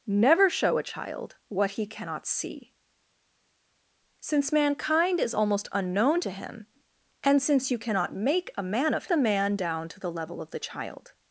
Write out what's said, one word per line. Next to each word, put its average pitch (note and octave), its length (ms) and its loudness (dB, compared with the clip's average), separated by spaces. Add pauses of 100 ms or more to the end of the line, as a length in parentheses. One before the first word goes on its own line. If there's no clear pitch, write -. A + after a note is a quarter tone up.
Never C4+ 420 6
show E3+ 280 2
a D3+ 60 0
child - 520 -8 (120)
what G3 240 0
he G#3 140 -4
cannot F3 400 -8
see. - 480 -8 (1500)
Since C#4+ 320 0
mankind D4+ 680 2
is A3 160 0
almost G#3 380 0
unknown G3+ 480 2
to F#3+ 100 -4
him, F#3+ 360 -10 (560)
and C#4 180 6
since C#4 300 2
you A#3+ 80 0
cannot G#3 360 -2
make C4+ 400 0
a G3+ 80 -4
man A3+ 300 0
of D#3 160 -4
the F4 80 2
man G#3 400 2
down E3 340 -4
to - 100 -16
the F3 120 -4
level E3 300 -6
of D#3 80 -10
the D#3+ 100 -6
child. - 540 -10 (160)